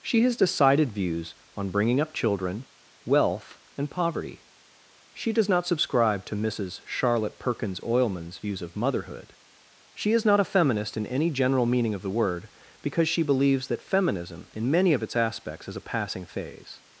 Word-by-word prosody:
She 230 -1 +3
has 250 -1 +3
decided 140 - +4
views 85 -4 -4 0.2
on 100 -1 -4
bringing 115 +8 +2
up 155 0 -3
children, 100 0 -1 0.4
wealth - - +1 0.2
and 140 0 -3
poverty; 170 -2 -3 0.7
she 225 - -2
does 220 -2 +2
not 180 -3 +2
subscribe 115 - +2
to - - -6
Missus 105 -3 -4
Charlotte 120 -4 0
Perkins 110 -6 -3
Oilman's 100 -9 -1
views 100 -3 -5
of 85 0 -10
motherhood; 125 +5 -3 0.6
she 210 - -1
is 230 0 +3
not 205 -1 +6
a 200 - +1
feminist 120 - +2
in 110 - -2
any 140 +8 0
general 130 -4 +2
meaning 120 -3 +2
of 100 - -6
the 95 - -5
word, 95 -2 -1 0.3
because 160 +3 +1
she 165 +1 +2
believes 135 -3 +2
that - - -3
feminism 95 - -1
in 115 +5 -1
many 175 +1 +5
of 125 - 0
its 110 - -6
aspects 115 -2 -2
is - - -7
a - - -11
passing 95 - -4
phase. - - -10
120 Hz, 175 wpm, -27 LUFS, 100-155 Hz, 0.7 s, not